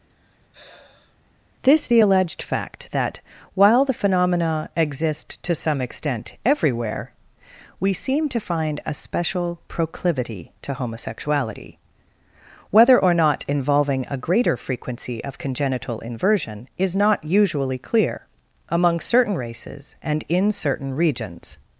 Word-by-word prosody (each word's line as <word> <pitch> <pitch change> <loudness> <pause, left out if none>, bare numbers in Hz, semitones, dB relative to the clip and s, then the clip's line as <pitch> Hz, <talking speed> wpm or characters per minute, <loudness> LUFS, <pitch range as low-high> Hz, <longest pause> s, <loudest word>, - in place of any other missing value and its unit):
This 290 +2 +5
the 235 -1 +5
alleged 190 -5 +3
fact - - -4
that, - - -2 0.4
while 210 +7 +6
the 265 -2 -1
phenomena 180 -5 0
exist 155 -1 -1
to 175 - +2
some 150 -3 +2
extent 125 -1 -3
everywhere, 125 - 0 0.7
we 195 +1 +1
seem 285 - +3
to 240 - -1
find 160 -7 -3
a 155 - -3
special 175 +2 -1
proclivity 135 - -3
to 140 - -5
homosexuality 125 +1 -4 0.9
(whether 235 +4 +7
or 180 -2 +3
not 155 -4 +2
involving 145 -1 +1
a 140 - -5
greater 180 - +1
frequency 125 -1 -6
of 135 -2 -8
congenital 130 -4 -3
inversion 120 - -2
is 190 0 +1
not 205 -1 +2
usually 155 -7 +1
clear) 220 - -1 0.4
among 170 0 +2
certain 235 +1 +3
races 125 +2 -5
and 155 0 -2
in 185 +5 +2
certain 140 -8 +1
regions. 120 - -2
155 Hz, 120 wpm, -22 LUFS, 130-190 Hz, 0.9 s, whether